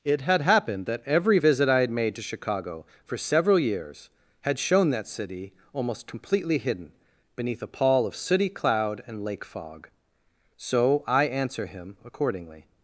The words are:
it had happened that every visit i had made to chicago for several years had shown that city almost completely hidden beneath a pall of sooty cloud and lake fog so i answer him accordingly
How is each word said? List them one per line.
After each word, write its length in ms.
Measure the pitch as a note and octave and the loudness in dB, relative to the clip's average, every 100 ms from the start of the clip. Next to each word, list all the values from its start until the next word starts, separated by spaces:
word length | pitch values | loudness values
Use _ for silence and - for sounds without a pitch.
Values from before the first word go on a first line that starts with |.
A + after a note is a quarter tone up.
it 180 | D3 C#3+ | 0 0
had 200 | C#3 F3+ | 2 2
happened 460 | D3 G#3+ - G2 F#2 | 4 4 2 -6 -4
that 160 | A#2 | -6
every 320 | - D#3 F#3+ G3 | 0 2 4 6
visit 320 | D3+ C3 C#3 | 6 4 4
i 140 | C3 | 4
had 80 | B2+ | 2
made 260 | A#2 A2+ G#2 | 2 0 -2
to 60 | |
chicago 640 | - A2 - G2 F2+ D#2+ - _ | -8 -6 -4 -4 -6 -12 -14 _
for 140 | - B2 | -8 -8
several 420 | - D#3 F3 F#3+ | 0 2 4 2
years 500 | C3 F#2+ D2+ D2 - _ _ _ | 2 -2 -6 -16 -20 _ _ _
had 160 | - C#3 | -4 -4
shown 320 | - F#3+ F3 | 2 4 4
that 160 | A#2 G2+ | 0 -6
city 440 | - F2 F#2 F#2+ _ _ | -8 -8 -8 -10 _ _
almost 340 | C#3 B2 A2 - | -6 -4 -6 -10
completely 500 | A#2 - G3+ E3 D3+ | -14 -2 -2 0 -2
hidden 360 | B2 F#2 D#2+ _ _ _ _ - | 0 -4 -8 _ _ _ _ -6
beneath 260 | A#2+ A2+ | -6 -6
a 60 | G#2+ | -10
pall 380 | - C3+ C3 A2 | 0 4 4 2
of 100 | - | -4
sooty 320 | - F#3 F#3+ | 0 0 0
cloud 540 | F#3+ C3+ A2 G#2+ G#2+ - | 0 0 2 0 -4 -10
and 180 | A2 | -8
lake 200 | G#2 G2+ | -6 -6
fog 460 | - G2+ D#2+ D#2+ - _ _ _ _ _ _ _ | -8 -10 -12 -14 -20 _ _ _ _ _ _ _
so 480 | - B2 B2 C#3+ - | -2 2 4 2 2
i 200 | C3 D3 | 2 2
answer 400 | C3 C3 - G2 | 0 -4 -4 -8
him 320 | F#2+ F2+ G2+ B2 | -10 -14 -16 -20
accordingly 640 | - C#3 F#2 E2 D#2 _ _ | -4 -4 -4 -12 -18 _ _